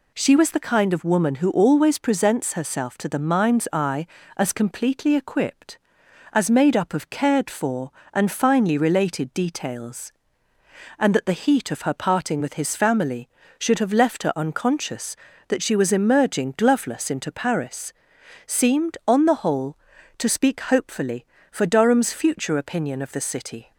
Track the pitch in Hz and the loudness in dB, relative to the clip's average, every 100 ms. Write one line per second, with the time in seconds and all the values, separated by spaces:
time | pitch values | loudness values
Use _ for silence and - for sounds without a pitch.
0 | _ - - 277 320 302 - 226 202 175 | _ -4 4 4 4 0 -2 0 0 0
1 | 170 175 156 135 185 180 220 294 311 294 | 0 2 2 0 0 4 4 6 4 2
2 | - 196 208 240 - - 147 - 123 - | -2 0 2 0 -2 -6 -6 -6 -6 -8
3 | 160 147 151 175 220 240 - 160 143 135 | -6 -4 0 0 2 0 0 -2 -2 -4
4 | 165 - - - 196 - 208 - 240 269 | -8 -16 -16 -4 -4 0 -4 -2 -4 -2
5 | 294 294 - - - _ - - _ _ | 0 -2 -2 -4 -4 _ -20 -20 _ _
6 | _ - - 220 190 240 285 247 175 151 | _ -20 -4 -2 2 4 4 2 -2 -6
7 | - - 285 277 - - 143 127 131 _ | -8 -2 0 2 -2 -6 -6 -6 -10 _
8 | - 196 202 - 262 269 196 147 160 190 | -6 -2 -2 2 2 4 2 2 2 2
9 | 196 - 131 - 180 - 135 123 117 120 | 0 -4 -6 -4 -4 -4 -10 -10 -12 -14
10 | - _ _ _ _ _ _ - - - | -18 _ _ _ _ _ _ -20 -20 -2
11 | 214 190 - 175 - 277 - 190 165 - | 2 2 0 -2 2 2 0 -4 -4 -2
12 | - 185 - 151 143 - 147 - 214 226 | 0 0 0 -4 -4 -4 -6 0 2 2
13 | 147 123 120 _ _ _ - 226 202 214 | -2 -6 -12 _ _ _ 0 0 2 2
14 | 247 - 156 - 156 - 240 294 - 110 | 2 0 -4 -2 -4 -2 -2 -2 -4 -10
15 | - - - - _ 196 - 208 185 196 | -12 -14 -20 -20 _ -4 0 2 2 2
16 | 208 269 254 - 135 135 226 269 - 120 | 4 4 2 0 -6 0 2 2 -2 -8
17 | - 135 151 - 247 214 113 - - _ | -6 -6 -6 -6 -4 -2 -4 -12 -16 _
18 | _ _ - - - - 247 285 330 - | _ _ -20 -20 -8 0 2 2 0 -4
19 | - 262 320 294 175 139 131 - _ - | 2 4 4 4 0 -2 -4 -10 _ -20
20 | - - 233 - 269 - - 262 - - | -20 -6 -4 2 0 0 0 0 0 -8
21 | 131 120 _ _ _ - 202 220 226 240 | -6 -6 _ _ _ -4 2 4 6 4
22 | 233 - 320 - - 147 - 175 147 135 | 0 0 -2 -2 -2 -4 -2 -6 -4 -6
23 | 139 139 - - - 113 - | -6 -6 -6 -8 -10 -14 -16